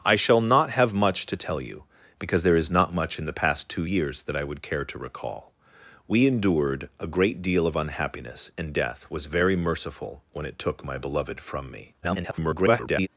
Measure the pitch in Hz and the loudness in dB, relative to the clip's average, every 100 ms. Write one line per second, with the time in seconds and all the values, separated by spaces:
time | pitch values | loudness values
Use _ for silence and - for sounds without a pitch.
0 | - 107 - 117 113 131 156 117 123 101 | 4 2 6 4 6 4 4 2 2 4
1 | 101 92 - 95 - 78 60 50 - _ | 2 2 -6 -6 -4 -4 -6 -14 -18 _
2 | - _ - 90 90 82 76 87 85 85 | -20 _ 0 2 6 4 4 2 2 0
3 | 80 - 78 73 80 - - - 82 95 | -2 -4 -6 0 0 0 -4 -4 -2 0
4 | 73 69 - 73 71 71 - 73 69 - | -2 -4 -6 -6 -6 -8 -6 -6 -6 -10
5 | 65 - 58 53 - _ _ - - - | -12 -10 -10 -10 -16 _ _ -20 -20 -20
6 | - 113 135 123 101 80 69 67 67 _ | 0 4 4 4 4 4 2 -2 -8 _
7 | 85 85 101 - 92 87 82 80 78 69 | -4 2 2 2 0 2 2 0 -4 -4
8 | 76 - 60 65 - - 80 73 64 60 | -6 -6 -14 -14 -12 -8 -4 -2 -4 -6
9 | - 78 78 85 92 92 82 82 - - | -10 -8 -2 2 2 2 0 -2 -6 -10
10 | 76 73 _ 76 76 - - 71 69 67 | -12 -12 _ -8 -8 -4 -6 -4 -8 -8
11 | 69 73 69 67 - 71 67 53 - _ | -4 -4 -4 -10 -8 -10 -10 -16 -20 _
12 | 85 95 87 - 78 78 95 117 - 76 | -4 -4 -4 -4 -2 2 4 4 2 0
13 | 95 | 0